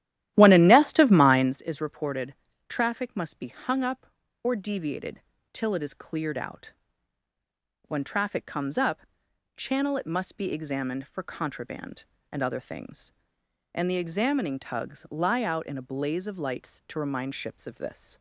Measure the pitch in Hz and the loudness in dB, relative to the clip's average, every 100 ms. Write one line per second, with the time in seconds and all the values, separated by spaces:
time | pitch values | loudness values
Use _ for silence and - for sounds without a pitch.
0 | _ _ _ - 202 180 170 247 302 - | _ _ _ 10 10 12 10 8 8 4
1 | 277 180 139 131 131 131 - - 151 - | 8 8 8 6 2 -2 -8 -6 -8 -6
2 | 147 131 127 - _ _ _ - 233 233 | -6 -4 -8 -12 _ _ _ -4 -2 -2
3 | 247 202 165 - 123 - - 269 254 262 | -8 -6 -8 -8 -14 -8 -2 -2 -2 -6
4 | _ _ _ _ 240 233 196 202 156 127 | _ _ _ _ -4 -4 -4 -4 -4 -6
5 | - - _ _ _ - 226 185 147 - | -10 -12 _ _ _ -6 -2 -2 -4 -10
6 | - 156 156 139 - - - _ _ _ | -8 -6 -4 -6 -8 -12 -20 _ _ _
7 | _ _ _ _ _ _ _ _ _ 151 | _ _ _ _ _ _ _ _ _ -6
8 | 135 202 202 - - 151 139 175 247 - | -4 -4 -4 -6 -6 -6 -4 -2 -2 -4
9 | _ _ _ _ _ - - 269 285 277 | _ _ _ _ _ -14 -4 -2 -2 -4
10 | - 175 185 - 196 156 151 139 131 131 | -4 -6 -6 -8 -6 -6 -6 -4 -4 -6
11 | 135 - - - 151 - - - - - | -8 -12 -12 -6 -6 -6 -12 -12 -12 -16
12 | - _ _ 139 127 127 - - 50 - | -20 _ _ -6 -4 -6 -10 -14 -14 -18
13 | - _ _ _ _ _ _ - 180 180 | -20 _ _ _ _ _ _ -6 -2 -2
14 | 170 170 247 285 170 135 - 120 - - | -4 -4 -2 -2 -4 -6 -6 -8 -8 -14
15 | - 151 180 247 208 160 - 139 127 135 | -12 -4 -2 0 -2 -4 -6 -10 -8 -6
16 | 147 170 190 190 139 127 - - - 156 | -4 -4 -6 -6 -6 -6 -12 -20 -12 -8
17 | 147 135 135 - 110 - - 120 135 - | -4 -4 -6 -8 -12 -12 -16 -10 -12 -10
18 | - - | -20 -20